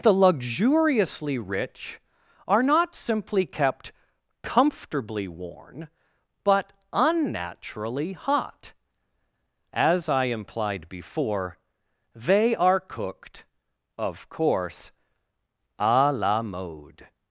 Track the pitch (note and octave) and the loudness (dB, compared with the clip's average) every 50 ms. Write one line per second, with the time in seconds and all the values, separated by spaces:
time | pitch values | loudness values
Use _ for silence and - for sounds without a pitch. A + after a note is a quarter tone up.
0 | - A#3 F#3+ F#3+ F#3+ F#3 F3 C3+ B2 A#2+ A#2 C3+ G3+ B3+ D4 D#4+ D#4+ D#4 C#4 A#3 | 6 6 6 8 6 6 6 2 -4 -6 -2 0 2 4 4 4 2 2 2 2
1 | F#3 - - - D#3 D3 C#3 B2 G#2 F2+ G2 F#2+ A#2 - _ - - - - - | 0 0 -4 -6 -4 -4 -2 -4 -4 -4 -4 -4 -4 -4 _ -14 -14 -14 -14 -16
2 | _ _ _ _ _ _ _ _ - - F#3+ A3+ B3+ C4+ D4 E4 F4 E4 - - | _ _ _ _ _ _ _ _ -2 0 2 2 4 4 2 2 2 0 -6 -10
3 | - - A3 A3 - - G#3+ G3 F#3+ - - - C#3+ C3+ - _ - - _ _ | -4 -2 -2 -2 -2 0 0 0 0 0 0 0 0 0 0 _ -16 -20 _ _
4 | _ _ _ _ _ _ _ _ - - - A#3 C#4 D4+ - - - _ - C#3+ | _ _ _ _ _ _ _ _ -12 2 4 4 4 4 0 -4 -12 _ -4 -4
5 | A2+ G#2+ A2 G#2 G2 F2+ E2 D#2+ F2+ F2 D#2+ - - - D3+ D3+ D#3+ - _ _ | -4 -4 -4 -4 -4 -4 -8 -10 -10 -10 -10 -14 -18 -16 -14 -14 -14 -14 _ _
6 | _ _ _ _ _ _ _ _ _ G3+ G3 G3 F#3 _ _ _ _ _ - F#3 | _ _ _ _ _ _ _ _ _ 2 2 2 0 _ _ _ _ _ 0 2
7 | B3 D4+ E4+ E4+ D#4 G3 A#2 F2+ F2 F2 - _ - - - G#2+ G#2+ A2+ B2 C3+ | 2 2 2 2 0 -2 -2 -4 -6 -6 -8 _ -14 -12 -8 -6 -6 -4 -4 -4
8 | D3+ F#3+ F#3+ - - - C#4+ C4+ G#2 - _ _ - - - _ _ _ _ _ | -4 -6 -8 -6 -2 -2 0 0 -2 -6 _ _ -20 -20 -20 _ _ _ _ _
9 | _ _ _ _ _ _ _ _ _ _ _ _ _ _ - A2+ C3+ D#3 F3 F3+ | _ _ _ _ _ _ _ _ _ _ _ _ _ _ -2 2 2 2 2 2
10 | D#3+ - C#3+ C3 C3 B2+ A#2+ A2 G#2 - - A#2 G#2+ G#2 G2+ F2+ D#2+ - F#2 F2 | 0 0 0 0 0 0 -2 -4 -8 -8 -6 -4 -2 -2 -4 -6 -8 -10 -12 -12
11 | F2 - - D#3+ C#3 A2 G#2 G2 F#2 F2+ E2+ _ _ _ _ _ _ _ _ _ | -12 -8 -4 -4 -2 -2 -2 -2 -4 -6 -8 _ _ _ _ _ _ _ _ _
12 | _ _ _ A2+ A2+ C#3 F#3+ G#3 A3 A#3+ A#3 - F3 F#3 F#3+ F#3 _ - - A#2+ | _ _ _ -8 0 2 2 4 4 2 0 2 2 2 2 2 _ -8 -8 -6
13 | G#2 F#2+ - _ - - - - - _ _ _ _ _ _ _ _ _ _ - | -6 -6 -6 _ -20 -20 -20 -20 -20 _ _ _ _ _ _ _ _ _ _ -4
14 | A2 G2 E2+ E2+ - _ - - D#3+ D3+ A2+ F#2+ F2+ E2+ - - - - _ _ | -4 -4 -4 -6 -16 _ -6 -2 0 2 2 0 -2 -4 -8 -12 -18 -20 _ _
15 | _ _ _ _ _ _ _ _ _ _ _ _ _ _ _ - G2+ A2 A#2 C3 | _ _ _ _ _ _ _ _ _ _ _ _ _ _ _ 0 2 4 4 4
16 | C#3 D3 C#3+ A2+ G2 G2 G#2 A2 A#2 G#2+ F2+ F2+ F#2+ F2 D#2+ D#2 D2 C#2+ D#2 - | 4 2 2 0 0 0 0 0 -2 -4 -6 -6 -6 -8 -10 -12 -16 -18 -20 -20
17 | - - _ _ _ _ | -20 -20 _ _ _ _